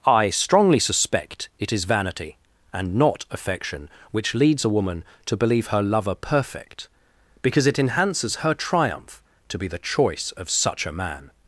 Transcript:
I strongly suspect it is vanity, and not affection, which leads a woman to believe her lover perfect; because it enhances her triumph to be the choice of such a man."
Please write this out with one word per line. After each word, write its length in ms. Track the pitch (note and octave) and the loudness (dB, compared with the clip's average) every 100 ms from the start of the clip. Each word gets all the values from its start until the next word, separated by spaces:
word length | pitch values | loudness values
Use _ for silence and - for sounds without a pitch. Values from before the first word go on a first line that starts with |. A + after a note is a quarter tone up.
I 240 | - A2+ G#2 | 6 4 4
strongly 480 | - - F#3+ G3+ C3 | 0 4 6 6 4
suspect 680 | - - - F#2 D#2 - - _ | 2 0 0 -2 -4 -14 -16 _
it 120 | G2+ | -4
is 140 | G#2+ | -2
vanity, 520 | F2+ A2 F#2+ - D#2 - _ _ _ | 0 0 0 -6 -12 -14 _ _ _
and 220 | F#2+ F#2 | -6 -2
not 300 | G2+ D3 - - | 2 2 2 -10
affection, 600 | - - F#2 - D2 D2 - - | -8 -6 -6 -6 -10 -14 -20 -8
which 220 | G#2+ - | -4 -4
leads 320 | A#2 D3+ D3 | 2 2 4
a 40 | A#2 | 2
woman 340 | G#2+ F#2+ E2+ - _ - | 2 0 -4 -10 _ -6
to 100 | G#2 | 0
believe 300 | A#2 A#2+ - | 2 2 2
her 160 | G#2 | 0
lover 320 | G2+ A2 G2 | 2 0 0
perfect; 720 | F#2 - D3 B2+ C#2+ - - - _ _ _ _ _ | -6 0 0 0 -10 -14 -18 -18 _ _ _ _ _
because 260 | B2+ D3+ C#3 | 0 4 2
it 100 | C#3 | 2
enhances 600 | C3 D#3+ G3 F3+ - - | 0 0 0 -2 -6 -4
her 160 | D#3 | -4
triumph 680 | D3+ - F3 C3+ C#2+ - - _ _ _ | -2 0 2 2 -2 -12 -20 _ _ _
to 80 | G2 | -8
be 100 | F#2 | -6
the 120 | F2 | -8
choice 520 | - - A#2+ D2+ - - | -4 2 2 0 -10 -10
of 120 | F2+ | -4
such 360 | - G#2 - | -2 -2 -4
a 60 | D#2+ | -8
man." 400 | D#2+ F2+ C#2+ C#2+ _ | -6 -8 -8 -16 _